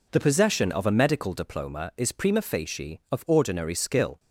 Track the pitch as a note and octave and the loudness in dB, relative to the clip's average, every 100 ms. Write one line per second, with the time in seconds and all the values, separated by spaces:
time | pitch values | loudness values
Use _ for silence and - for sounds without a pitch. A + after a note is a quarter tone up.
0 | _ - D3 C#3+ G#3+ - F#2+ F2+ G#2 G#2+ | _ 2 2 4 2 2 0 0 2 4
1 | D3 D#3 F#2+ F2 D#2+ D#2+ C#2 D2 E2+ - | 2 0 -4 -6 -6 -6 -8 -8 -10 -4
2 | A#2+ - G3 G#3+ - F2+ D#2 - D2 E2 | -6 0 0 0 0 -4 -4 -8 -10 -12
3 | _ C3+ - D#3+ A#2+ F2 D#2+ F2 - C3 | _ -6 2 4 4 0 -2 -4 -2 0
4 | E2+ C2 _ | 0 -4 _